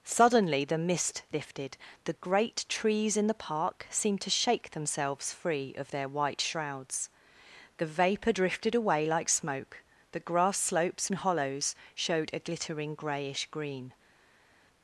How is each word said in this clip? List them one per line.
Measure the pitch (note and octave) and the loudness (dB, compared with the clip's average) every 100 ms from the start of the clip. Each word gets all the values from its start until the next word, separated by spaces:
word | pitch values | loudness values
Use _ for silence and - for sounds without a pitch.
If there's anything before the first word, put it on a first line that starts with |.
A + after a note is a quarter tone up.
Suddenly | - - A#3 A#3+ F3+ C#3 | -2 6 8 8 4 2
the | C#3+ D#3+ | 2 0
mist | E3+ E3+ - - - | 2 0 0 -4 -6
lifted. | D3+ - - C3+ - - - | -6 -6 -10 -10 -12 -20 -8
The | - | -8
great | D#3+ F3+ G3 A3+ - - | -6 0 2 2 -4 -6
trees | - A3 G#3+ G#3+ | 0 2 2 2
in | G#3 G#3 | 2 2
the | |
park | A3 - D#3 E3+ - - | 0 -2 -2 -2 -4 -6
seemed | - G#3+ G3 | -2 0 0
to | - | 0
shake | - - A#3 - | 0 2 0 -2
themselves | D#3+ D3+ - C#3 C#3+ - | -6 -4 -2 -2 -2 -6
free | - F3+ D3 C3+ | -4 -2 -2 -4
of | - C#3 | -8 -6
their | C#3+ C3+ | -6 -4
white | C#3+ C#3+ - | 0 0 0
shrouds. | - E3 D3 C3+ C3 - - _ _ - - - - - | -4 -2 -6 -8 -8 -8 -8 _ _ -20 -20 -20 -20 -6
The | D#3+ | -4
vapour | D#3 F3+ G#3 A#3 | 2 2 4 0
drifted | F#3+ F#3 - A3+ | 2 2 2 0
away | A#3+ G#3+ D3+ D#3 | 0 2 2 2
like | D#3+ - | 0 0
smoke; | - D3+ C3+ - - _ _ _ | 0 0 -6 -8 -20 _ _ _
the | E3+ | -10
grass | - F3 F#3 G3 | 0 4 4 2
slopes | - E3+ F3+ - - | 0 2 2 0 -2
and | F#3+ | 0
hollows | F#3+ E3+ C#3 C#3 - - - | 2 2 0 -2 -4 -6 -16
showed | - - E3 D#3 | -6 0 0 0
a | D#3+ | -6
glittering | - E3 - D3+ D3+ | -6 -6 -6 -6 -6
greyish | D3+ D3+ C#3+ C#3 C#3 - | -6 -4 -4 -4 -6 -8
green. | D#3 D3 C3+ B2+ - _ _ _ _ _ _ _ _ | -6 -6 -8 -12 -16 _ _ _ _ _ _ _ _